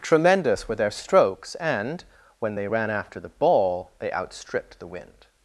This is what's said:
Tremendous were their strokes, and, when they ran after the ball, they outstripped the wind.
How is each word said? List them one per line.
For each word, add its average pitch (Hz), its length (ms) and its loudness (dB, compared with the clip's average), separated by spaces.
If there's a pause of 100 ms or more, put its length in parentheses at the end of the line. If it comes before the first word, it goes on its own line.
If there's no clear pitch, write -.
Tremendous 160 640 4
were 113 80 -4
their 104 160 0
strokes, - 640 0
and, 147 480 -4 (360)
when 107 180 -4
they 101 120 -4
ran 110 240 -2
after 104 300 -6
the 87 100 -14
ball, 95 680 0
they 107 140 -6
outstripped - 640 -10
the 90 80 -16
wind. 87 400 -18 (200)